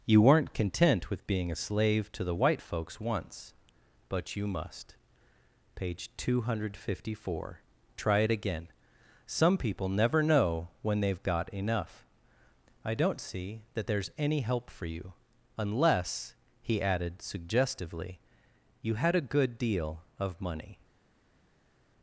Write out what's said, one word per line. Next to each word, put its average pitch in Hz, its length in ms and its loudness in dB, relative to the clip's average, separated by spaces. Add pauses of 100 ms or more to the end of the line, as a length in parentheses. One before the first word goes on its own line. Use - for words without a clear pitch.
You 107 140 8
weren't 135 360 6
content 113 560 2
with - 160 -6
being 90 240 0
a 82 40 0
slave 107 580 0
to - 100 -4
the 87 100 0
white 127 280 2
folks - 380 -6
once, - 540 -6 (560)
but 92 260 -4
you 101 120 -2
must 82 480 -8 (800)
Page 90 420 -6
two 123 240 0
hundred 107 340 -4
fifty - 460 -6
four 85 380 -6 (380)
try 104 220 2
it 110 120 2
again. 92 380 -2 (580)
Some 180 320 2
people 98 300 -2
never 117 340 2
know 90 460 2 (140)
when 104 180 2
they've 98 200 0
got 85 320 -2
enough. 101 520 -4 (800)
I 113 100 -2
don't 156 240 0
see 101 440 -8 (120)
that 107 140 -2
there's 104 320 0
any 151 220 0
help 120 280 -2
for - 160 -10
you; 82 300 -8 (420)
unless," 107 800 0 (260)
he 110 220 -2
added 87 400 -2
suggestively, 90 960 -4 (640)
"you 110 120 0
had 165 200 0
a 156 160 -2
good 131 260 0
deal 82 460 -2 (180)
of 92 220 -4
money." 82 360 -6 (1200)